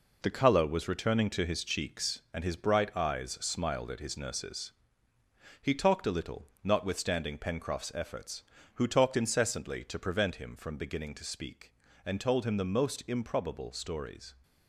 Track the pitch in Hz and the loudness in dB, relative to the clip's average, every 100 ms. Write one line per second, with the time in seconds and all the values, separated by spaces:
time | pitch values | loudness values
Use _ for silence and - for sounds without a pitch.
0 | _ _ 101 - 131 92 78 82 - 90 | _ _ -4 6 8 8 6 0 -2 -2
1 | 110 113 104 - 85 82 - - 76 - | 2 2 2 2 0 -2 -2 -4 -4 -4
2 | - - _ 85 87 85 104 104 104 92 | -4 -4 _ -4 -2 0 4 4 4 0
3 | 80 67 64 - - - 82 65 60 - | 0 0 -6 -6 -4 -2 -2 -2 -6 -8
4 | 73 - 65 - 50 - - _ _ _ | -8 -6 -6 -6 -8 -10 -10 _ _ _
5 | _ _ _ _ - - - 139 190 190 | _ _ _ _ -20 -4 -2 4 4 4
6 | 113 85 73 65 - _ 95 104 95 87 | 0 -2 -4 -10 -14 _ 2 2 2 -2
7 | - 85 76 71 92 82 - 69 - 78 | 0 0 -2 -6 -4 -4 -4 -6 -4 -6
8 | 82 - - - _ - - - 120 139 | -6 -8 -10 -14 _ -20 -18 -2 4 6
9 | 131 127 113 - 113 - 69 67 69 - | 6 4 2 2 2 0 -4 -8 -6 -4
10 | 98 90 101 - 62 60 82 73 71 82 | -2 2 0 -2 -10 -8 -8 -6 -6 -4
11 | 76 73 - - 71 - - _ _ - | -6 -8 -10 -8 -10 -12 -20 _ _ -12
12 | - 95 131 127 117 104 92 107 143 - | -4 -2 2 2 2 0 2 2 2 -2
13 | - 123 113 135 82 67 62 - - 80 | -4 -4 0 -2 -2 -6 -8 -8 -6 -6
14 | 62 50 - - _ _ | -6 -10 -18 -20 _ _